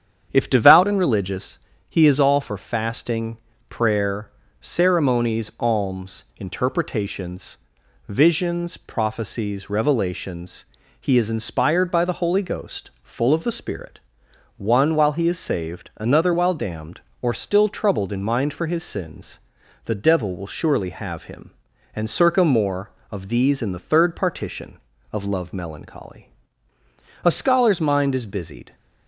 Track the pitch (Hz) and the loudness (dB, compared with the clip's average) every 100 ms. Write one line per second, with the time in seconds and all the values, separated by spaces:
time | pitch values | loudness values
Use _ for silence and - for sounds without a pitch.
0 | _ _ _ 131 - 123 135 160 185 202 | _ _ _ 0 2 4 8 8 6 0
1 | 170 107 95 95 - - _ _ _ 170 | 2 0 0 -6 -8 -18 _ _ _ 4
2 | 151 135 139 143 - 101 - 113 113 117 | 4 6 4 2 -2 -10 -4 -2 -2 -4
3 | - 113 113 113 _ _ _ - 117 104 | -4 -4 -4 -8 _ _ _ 0 2 4
4 | 101 101 110 _ _ _ - - 185 175 | 2 -2 -8 _ _ _ -6 2 2 4
5 | 143 120 120 113 110 - 120 110 98 92 | 2 2 2 -2 -4 -4 0 0 -2 -6
6 | 92 - _ _ 95 - 127 175 - 120 | -8 -14 _ _ -10 -2 -2 0 -2 -4
7 | 101 - 90 92 - - _ _ _ _ | -4 -6 -8 -8 -12 -20 _ _ _ _
8 | - 104 165 160 175 175 175 - - - | -6 4 4 4 -2 -2 -4 -8 -8 -2
9 | 107 - 104 - 104 101 - 104 127 131 | -2 -2 -6 -4 -4 -6 -4 0 2 2
10 | 92 90 98 85 87 - - _ _ _ | 0 -4 -8 -8 -10 -12 -16 _ _ _
11 | - 123 110 113 - - 131 170 180 170 | 2 2 2 -2 -2 0 0 0 0 0
12 | 175 170 170 185 180 82 - - - _ | -2 -2 0 -2 -2 -6 -6 -14 -16 _
13 | - - 120 160 233 226 - 85 - - | -20 -2 2 2 0 -4 -6 -8 -10 -18
14 | _ _ _ _ _ _ 101 123 151 156 | _ _ _ _ _ _ 2 4 4 4
15 | 151 147 165 175 - 92 82 87 - - | 2 2 0 0 -2 -2 -2 -8 -14 -4
16 | 113 147 175 170 175 160 107 82 78 - | 2 2 2 2 0 0 -4 -4 -10 -14
17 | _ _ 120 117 - 202 208 - 214 135 | _ _ -4 -4 0 2 2 2 0 0
18 | 95 98 101 120 143 - 160 170 - 101 | -2 -2 0 0 0 -2 -4 -4 -4 -6
19 | 80 - - - _ _ _ _ - 101 | -8 -12 -12 -14 _ _ _ _ -6 0
20 | 156 160 107 90 98 - 160 131 92 - | 4 2 0 -4 -8 -2 0 0 -2 -6
21 | 101 82 - - 90 _ _ _ _ 113 | -8 -8 -10 -14 -16 _ _ _ _ -6
22 | 110 - 170 180 170 120 101 92 101 _ | -4 2 2 4 4 4 2 -2 -8 _
23 | _ 98 95 120 135 135 110 90 - 156 | _ -10 -2 2 2 0 -2 -6 0 2
24 | 175 - 185 - 95 - - - _ _ | 2 0 -4 -2 -8 -8 -14 -16 _ _
25 | _ 107 101 98 85 95 85 78 - - | _ -6 -2 -4 -4 -6 -6 -10 -14 -16
26 | - - - _ _ _ _ _ _ _ | -16 -18 -20 _ _ _ _ _ _ _
27 | _ - 175 - 269 254 233 185 156 143 | _ -2 0 2 2 4 2 2 2 2
28 | 139 131 110 95 85 67 - _ _ _ | 2 -2 -4 -6 -6 -12 -16 _ _ _